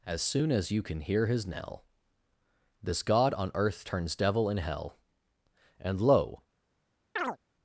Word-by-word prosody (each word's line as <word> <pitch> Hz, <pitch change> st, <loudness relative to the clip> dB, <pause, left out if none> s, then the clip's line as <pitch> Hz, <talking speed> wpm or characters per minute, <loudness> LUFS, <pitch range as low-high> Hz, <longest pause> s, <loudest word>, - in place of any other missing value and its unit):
As 85 Hz, -1 st, -4 dB
soon 150 Hz, +2 st, +2 dB
as 100 Hz, -7 st, +1 dB
you 110 Hz, +1 st, +1 dB
can 80 Hz, -5 st, -7 dB
hear 105 Hz, +9 st, +1 dB
his 120 Hz, -2 st, 0 dB
knell, 85 Hz, -, -10 dB, 1.0 s
This 90 Hz, -1 st, -2 dB
god 125 Hz, +6 st, +5 dB
on 95 Hz, -1 st, -4 dB
earth 100 Hz, +1 st, -1 dB
turns 85 Hz, -5 st, -3 dB
devil 105 Hz, +3 st, +2 dB
in 100 Hz, 0 st, -1 dB
hell: 80 Hz, -4 st, -6 dB, 0.8 s
And 95 Hz, +1 st, -3 dB
lo! 140 Hz, +4 st, +4 dB
100 Hz, 140 wpm, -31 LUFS, 90-115 Hz, 1.0 s, god